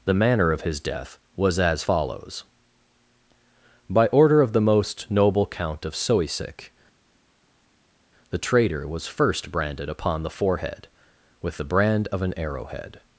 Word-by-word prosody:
The 95 - +2
manner 105 -5 +4
of 80 -1 -2
his 80 -4 -4
death - - -8 0.2
was 95 -1 +1
as 80 -3 +2
follows: 85 - -3 1.4
By 115 0 +5
order 150 +3 +7
of 125 -6 +2
the 115 - +4
most 105 0 +1
noble 100 0 +4
Count 80 -5 -7
of - - -6
Soisic, - - -2 1.6
the - - -3
traitor 100 - +1
was 80 +1 -7
first - - -1
branded 75 -3 -4
upon 80 +1 -4
the 80 - -6
forehead 95 -3 -3 0.5
with - - -7
the 75 - -5
brand 105 +6 +2
of 95 -2 -5
an 95 -1 -2
arrowhead. 75 -4 -9
95 Hz, 140 wpm, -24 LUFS, 80-105 Hz, 1.6 s, order